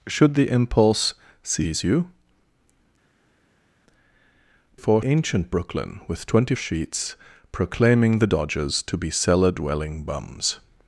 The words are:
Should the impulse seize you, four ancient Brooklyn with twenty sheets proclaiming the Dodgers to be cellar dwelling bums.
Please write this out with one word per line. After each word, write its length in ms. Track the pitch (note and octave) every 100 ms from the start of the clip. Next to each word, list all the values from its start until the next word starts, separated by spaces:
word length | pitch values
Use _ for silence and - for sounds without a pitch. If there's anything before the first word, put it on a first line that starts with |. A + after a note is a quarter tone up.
| -
Should 260 | - D3+
the 160 | C#3+ C#3
impulse 640 | B2 A#2+ - A2 G#2+ - - _ _
seize 400 | - - D#2+ D#2
you, 260 | E2+ C#3+ F3 _ _ _ _ _ _ _ _ _ _ _ _ _ _ _ _ _ _ _ _ _ _ _ _ _ _
four 260 | _ - A2
ancient 480 | B2+ D#3 D#3+ G2+ F2
Brooklyn 520 | F2+ - D2+ G1+ - -
with 200 | F2 -
twenty 260 | A2+ B2+
sheets 640 | C3 - D#2+ D2+ - - - - - _
proclaiming 680 | - F2+ - A#2+ A#2+ A2+ A2
the 80 |
Dodgers 580 | A2 E2 D2+ D2+ C#2+ -
to 120 | - E2+
be 140 | E2
cellar 420 | - - F2+ F#2
dwelling 520 | E2 D2 D2 D#2 D#2
bums. 560 | D2 C#2+ G#1 - - - _ _